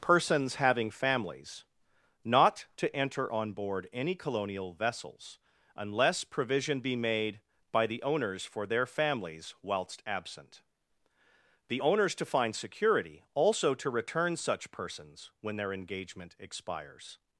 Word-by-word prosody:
Persons 160 -7 +4
having 125 -5 +4
families 130 0 -1 0.6
not - - +6
to - - -1
enter 135 -1 -1
on 110 -2 -2
board 100 -2 -5
any 140 +9 -1
colonial 100 - -4
vessels, 85 - -5 0.4
unless 105 - +2
provision 140 +1 0
be 130 -1 -1
made 110 -3 0 0.3
by 115 0 +5
the 115 +1 -6
owners 140 -10 -1
for 105 -1 -6
their 115 +4 +2
families 125 - -2
whilst 95 -1 -4
absent; - - -7 1.0
the 120 +3 -2
owners 200 +8 +4
to - - -4
find - - +1
security 440 +1 +1
also 210 -9 +4
to 130 - -3
return 165 +8 0
such - - -2
persons 75 -1 -11
when 105 -1 -6
their 100 -2 -3
engagement 95 -1 -10
expires. - - -10
120 Hz, 130 wpm, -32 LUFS, 100-140 Hz, 1.0 s, not